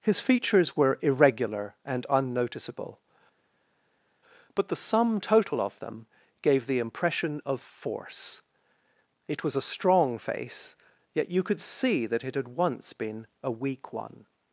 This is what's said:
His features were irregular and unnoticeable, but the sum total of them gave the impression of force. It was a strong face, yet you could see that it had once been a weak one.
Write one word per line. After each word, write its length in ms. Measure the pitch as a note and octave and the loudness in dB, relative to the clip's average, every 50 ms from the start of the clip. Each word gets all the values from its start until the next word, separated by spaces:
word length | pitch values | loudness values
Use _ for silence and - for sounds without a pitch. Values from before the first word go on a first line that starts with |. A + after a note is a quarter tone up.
| _ | _
His 160 | A3 G3 - | 2 0 2
features 560 | - - B3+ A#3+ - - - F#3+ E3+ - - | 4 4 2 4 4 4 6 6 4 4 2
were 220 | D3+ C#3+ C3+ C3 - - | 4 4 4 4 2 2
irregular 720 | D3+ C3+ B2+ D3 C#3 A#2 A#2 B2 G2+ G#2 G2+ G#2 G2+ - _ _ | 0 6 6 6 6 6 2 -4 -2 -2 -4 -6 -6 -10 _ _
and 220 | C#3+ C3 B2 B2+ - | -4 -4 -4 0 2
unnoticeable, 920 | C#3+ C3+ C3+ B2+ B2 B2 B2 A#2+ - A2+ - - - - - - G#2+ _ _ _ _ _ _ _ _ _ _ _ _ _ _ _ _ _ _ _ _ _ _ _ _ _ _ _ - - _ _ _ | 2 2 2 2 0 -2 -2 -2 -4 -10 -10 -10 -10 -10 -10 -10 -12 _ _ _ _ _ _ _ _ _ _ _ _ _ _ _ _ _ _ _ _ _ _ _ _ _ _ _ -20 -20 _ _ _
but 140 | - F#3+ | -2 0
the 80 | - F#3 | 0 0
sum 440 | - - - - A3 A#3 A#3 A3 G3+ | -2 0 2 4 2 4 2 0 -2
total 400 | - - G#3+ A3+ G3+ - D3 A#2+ | 0 4 4 4 4 4 -2 -2
of 180 | G2 G2+ - _ | -2 -2 -4 _
them 260 | - A2+ A2 A2+ A2+ _ _ _ _ _ _ _ | -12 -12 -12 -14 -16 _ _ _ _ _ _ _
gave 240 | - D3+ C#3 C3+ A#2 | 2 2 2 2 2
the 120 | C3 C3 | 0 -2
impression 640 | B2 A#2 A2+ - - - E3+ - - - D#3 D3 D3+ _ | -2 -2 -4 -4 -2 -2 -2 0 -2 -4 -4 -6 -6 _
of 160 | C#3 C3+ B2 | -6 -6 -6
force. 800 | - - - - - B2 G#2 G#2 F#2+ - - - - - - - _ _ _ _ _ _ _ _ _ _ _ _ _ _ _ _ _ | -8 -18 -20 -10 -8 -6 -6 -6 -8 -12 -12 -8 -8 -8 -8 -10 _ _ _ _ _ _ _ _ _ _ _ _ _ _ _ _ _
It 160 | - D3+ - | -8 -8 -4
was 140 | - D#3 C3 | -4 -4 -2
a 60 | C3+ | -2
strong 560 | - - - - - F#3 F#3 F#3 D#3 C3 A#2 | -4 -4 -8 0 2 4 4 4 4 2 -2
face, 580 | A2 - - - - B2 A#2+ - - - - - _ _ _ _ _ _ _ | -6 -6 -6 -6 -6 -8 -8 -8 -10 -10 -12 -14 _ _ _ _ _ _ _
yet 180 | _ D#3 - - | _ -4 -4 0
you 120 | F3 F#3 | -2 -2
could 180 | F#3 - G3+ - | 0 0 -4 -2
see 460 | - - - - - C4 G#3+ C#3 A2+ | -2 -4 -2 0 0 0 2 0 0
that 180 | G2+ A#2 A#2 - | 0 -2 -2 -4
it 120 | C3 - | -4 -6
had 120 | C#3 B2 | -6 -6
once 460 | A#2+ B2 C#3+ F3+ E3+ B2 - - - - | -6 -2 -2 0 0 0 -4 -10 -14 -8
been 320 | - A2+ A2 G#2+ A2 A2+ _ _ _ | -6 -6 -6 -6 -10 -14 _ _ _
a 80 | - C3+ | -6 -6
weak 420 | A#2 A2 C3 C#3 C3 B2+ - - | -6 -4 -4 -6 -6 _ -12 -10
one. 340 | - A2 A2 A2 - - G#2+ _ _ _ _ _ | -10 -10 -10 -10 -16 -20 -20 _ _ _ _ _